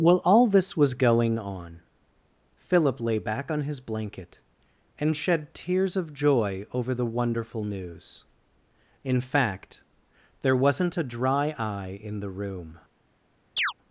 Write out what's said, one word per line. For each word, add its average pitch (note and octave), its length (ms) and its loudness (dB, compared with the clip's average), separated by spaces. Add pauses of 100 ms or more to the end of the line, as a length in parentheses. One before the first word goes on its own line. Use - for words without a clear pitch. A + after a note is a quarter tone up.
While F3 240 6
all A3+ 220 6
this F#3+ 280 2
was C#3 200 4
going A#2 420 4
on, F2+ 460 -8 (720)
Philip D3+ 440 2
lay A#2 200 0
back A2 320 -4
on D3+ 140 -2
his C#3 180 -6
blanket A2 580 -8 (580)
and D3+ 200 0
shed D#3+ 360 -2
tears F#3 440 -2
of E3 160 -6
joy A#2 580 2
over B2 240 -2
the A#2+ 100 -2
wonderful A#2 600 -2
news. F#2 580 -8 (800)
In B2+ 160 0
fact, B2 640 -2 (580)
there C3 140 4
wasn't C#3 420 2
a E3+ 60 0
dry C3 560 0
eye G2+ 420 -4
in G#2+ 200 -6
the G2+ 80 -6
room. F#2 500 -8 (1120)